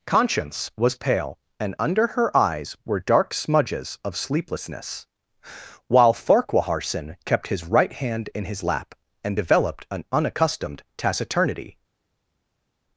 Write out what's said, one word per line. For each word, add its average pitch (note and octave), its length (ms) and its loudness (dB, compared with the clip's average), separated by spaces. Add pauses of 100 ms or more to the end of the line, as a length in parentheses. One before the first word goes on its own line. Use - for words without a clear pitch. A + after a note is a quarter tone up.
Conscience D3 680 -2
was A#2+ 220 2
pale F2 400 -2 (220)
and G2+ 180 -2
under F#3+ 380 0
her A#3 180 0
eyes E2 400 2 (120)
were G2+ 140 0
dark B2 340 2
smudges A#2+ 680 -2
of F#2+ 140 -8
sleeplessness - 920 -8 (800)
while A#2 260 8
Farquaharson E2+ 1120 0
kept - 220 0
his F2 180 -4
right A#2 260 4
hand A2+ 420 -6
in G#2 120 -6
his G2 180 -8
lap E2+ 300 -4 (280)
and G#2 140 -2
developed G2 560 0
an F#2 220 -6
unaccustomed C3 720 -2 (140)
taciturnity. A2 800 -2 (1200)